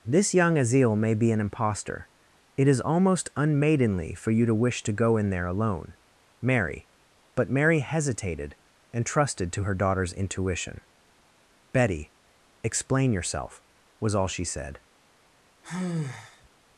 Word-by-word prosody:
"This 185 - +3
young 170 -2 +5
azil 125 -5 +4
may 110 +1 +2
be 115 +1 +3
an 110 - +1
impostor. 105 -1 -4 0.5
It 135 +1 +4
is 135 -4 +5
almost 175 +7 +2
unmaidenly 140 - +2
for 110 +5 -3
you 115 +2 +4
to 115 -1 +2
wish 120 +1 +1
to 110 - -2
go 115 +1 +3
in 105 -2 0
there 90 -2 -2
alone. 95 -2 -3 0.4
Mary" 120 -8 0 0.5
But - - 0
Mary 150 +5 +4
hesitated 110 - -4 0.4
and 120 0 -2
trusted 115 - 0
to 100 +2 -4
her 100 -1 -2
daughter's 95 -2 0
intuition. 95 -1 -4 0.9
"Betty, 95 - +1 0.5
explain 135 -1 +1
yourself," 90 -6 -4 0.4
was 110 -1 -1
all 95 -2 +1
she 90 0 -4
said. 85 - -7
110 Hz, 130 wpm, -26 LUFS, 95-135 Hz, 0.9 s, young